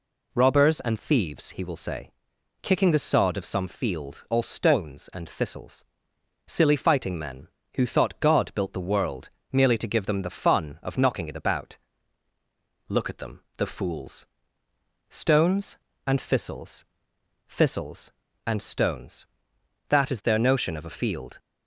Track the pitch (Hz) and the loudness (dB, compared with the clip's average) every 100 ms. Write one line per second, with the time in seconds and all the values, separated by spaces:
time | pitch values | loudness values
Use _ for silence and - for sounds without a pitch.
0 | _ _ _ 120 131 143 147 156 - 113 | _ _ _ 4 4 6 4 4 -2 -2
1 | - 139 82 73 - - 87 82 - 65 | 2 2 2 -6 -10 -8 -6 -4 -4 -6
2 | - _ _ _ _ _ - 185 185 151 | -10 _ _ _ _ _ -2 2 4 4
3 | - 127 95 90 - 101 92 - 117 82 | 4 4 4 0 -2 -2 -2 -4 -2 -2
4 | 69 - - 117 - - 170 127 80 69 | -6 -12 -2 -2 0 2 4 4 0 -12
5 | - 92 82 - 120 71 58 - - _ | -10 -10 -10 -4 -4 -4 -10 -14 -16 _
6 | _ _ _ _ - - 151 147 - 143 | _ _ _ _ -8 2 4 4 2 2
7 | 95 87 73 65 76 _ _ - 123 156 | 0 -6 -8 -10 -16 _ _ -2 0 2
8 | 117 - 147 151 95 - 98 95 90 101 | 0 2 2 2 2 -2 -2 -4 0 0
9 | 85 67 - _ _ 131 131 117 107 110 | 0 -4 -12 _ _ 2 2 2 0 -2
10 | 95 98 92 - 175 127 76 69 - 123 | 0 -2 -2 0 2 2 0 -10 -6 0
11 | 131 - 78 78 101 80 - - _ _ | 0 0 -8 -4 -2 -2 -6 -20 _ _
12 | _ _ _ _ _ _ _ _ _ 104 | _ _ _ _ _ _ _ _ _ -2
13 | - - 62 - _ - 104 - 90 78 | -2 -10 -12 -14 _ -6 -6 -2 -4 -4
14 | 67 - - _ _ _ _ _ _ _ | -8 -10 -12 _ _ _ _ _ _ _
15 | _ - - 151 170 196 - - _ _ | _ -2 4 4 4 2 -2 -8 _ _
16 | - 135 - 127 - 67 80 - - _ | -2 -2 0 -2 0 -6 -10 -10 -12 _
17 | _ _ _ _ _ - 151 - 73 - | _ _ _ _ _ 0 2 2 -4 -6
18 | - _ _ _ - 107 - - 101 69 | -6 _ _ _ -4 -2 -2 0 0 0
19 | 62 - - _ _ _ _ _ _ 143 | -10 -14 -14 _ _ _ _ _ _ 0
20 | 135 120 - 110 123 135 - 80 80 - | 2 -2 0 2 2 0 -2 -6 -8 -4
21 | 117 80 64 - _ _ | -4 -4 -10 -16 _ _